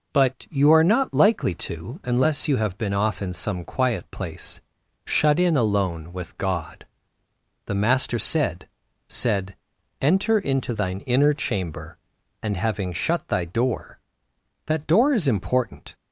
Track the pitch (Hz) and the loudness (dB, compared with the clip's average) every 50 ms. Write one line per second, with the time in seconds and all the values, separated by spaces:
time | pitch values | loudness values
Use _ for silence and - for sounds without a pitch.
0 | _ _ _ 139 135 127 - _ - _ - 139 139 147 160 160 160 170 226 269 | _ _ _ 2 2 2 0 _ -20 _ 0 4 4 6 6 6 6 4 4 2
1 | 269 - - 135 165 220 220 - - 104 85 - - - 87 78 80 95 135 185 | 0 -2 2 4 4 4 4 2 -2 -2 -2 -2 -4 -4 -4 -6 -6 -8 -10 -8
2 | - 127 120 123 135 156 147 - - - 139 107 110 107 98 _ 110 101 101 101 | -4 -2 0 2 2 2 0 0 0 0 0 0 0 -2 -2 _ -2 -2 0 0
3 | 107 107 98 - 101 92 87 - - 107 95 90 85 - - - 127 127 113 87 | 0 -2 -2 -2 -4 -4 -2 -2 -2 -2 -2 -4 -6 -6 -2 -2 0 0 0 -4
4 | - _ - - 95 85 80 87 - - - - _ _ _ _ _ _ _ _ | -6 _ -6 -6 -6 -6 -4 -6 -6 -6 -6 -8 _ _ _ _ _ _ _ _
5 | _ - - - - 151 147 156 180 175 165 139 117 107 101 101 98 90 85 82 | _ -4 -2 0 2 2 2 4 2 2 2 2 2 2 2 2 2 0 -2 -6
6 | 80 85 92 92 87 - - - 95 95 92 85 80 - - - - _ _ _ | -10 -8 -6 -8 -8 -8 -6 -4 -2 0 0 -2 -4 -8 -16 -18 -20 _ _ _
7 | _ _ _ _ _ _ _ _ _ _ _ _ _ - 101 98 101 110 127 127 | _ _ _ _ _ _ _ _ _ _ _ _ _ -4 -2 0 2 2 2 0
8 | - - - 113 - - - 160 139 98 85 90 - _ _ _ _ _ _ _ | 0 -2 -2 -2 0 0 0 0 0 0 -2 -8 -16 _ _ _ _ _ _ _
9 | _ _ - - - 120 104 98 92 95 - _ _ _ _ _ _ _ _ _ | _ _ -4 0 0 2 0 0 -2 -6 -14 _ _ _ _ _ _ _ _ _
10 | - 143 185 190 - - 226 208 - 156 135 135 - - 117 104 98 92 92 98 | 0 2 2 2 2 0 0 0 0 0 -2 0 -2 -2 -2 -2 -2 -2 -2 -6
11 | - 135 120 131 143 147 147 - - - 117 95 92 82 76 80 80 76 - _ | -2 0 2 4 4 4 2 0 -2 -2 -2 -2 -2 -4 -6 -8 -10 -12 -14 _
12 | _ _ _ _ _ _ _ _ - 107 101 87 101 - 92 - 95 92 85 - | _ _ _ _ _ _ _ _ -4 -2 -2 0 0 -2 -2 -2 -4 -4 -4 -4
13 | - - 165 160 _ - 107 92 87 85 - 113 127 131 98 - - - - _ | -2 -2 -2 -2 _ -2 -2 -2 -2 -2 0 0 0 0 -2 -4 -8 -16 -20 _
14 | _ _ _ _ _ _ _ _ _ _ _ _ _ - 151 143 - - 160 208 | _ _ _ _ _ _ _ _ _ _ _ _ _ -4 -4 -4 0 2 4 4
15 | 262 294 285 220 147 139 110 95 - - 127 127 120 - - 71 _ - - _ | 4 4 2 2 2 2 0 0 0 0 0 0 0 -2 -10 -14 _ -18 -20 _
16 | _ _ | _ _